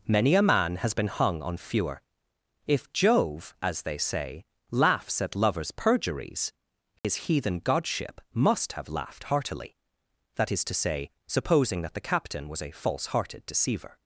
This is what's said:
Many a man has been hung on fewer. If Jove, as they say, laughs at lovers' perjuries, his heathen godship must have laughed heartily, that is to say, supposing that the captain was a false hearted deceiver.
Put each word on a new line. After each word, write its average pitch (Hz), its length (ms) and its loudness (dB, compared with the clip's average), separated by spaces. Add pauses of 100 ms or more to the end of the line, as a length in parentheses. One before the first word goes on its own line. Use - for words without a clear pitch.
Many 110 260 6
a 190 80 6
man 95 360 4
has 110 160 0
been 104 140 2
hung 95 340 0
on 85 160 -2
fewer. 80 440 -2 (640)
If - 260 0
Jove, 107 680 2
as 87 220 -2
they 73 140 -4
say, 73 480 -4 (260)
laughs 139 500 2
at 95 140 -4
lovers' 98 360 0
perjuries, 82 800 0 (440)
his - 320 -6
heathen 120 320 0
godship - 600 -2 (140)
must 180 400 2
have 73 160 -10
laughed - 360 -6
heartily, 95 500 -4 (600)
that 110 160 0
is 98 140 0
to - 80 -6
say, 73 360 -2 (180)
supposing 131 540 2
that 82 120 -6
the - 140 -8
captain 73 420 -4
was 80 120 -8
a 73 100 -8
false - 360 -4
hearted - 380 -2
deceiver. - 600 -4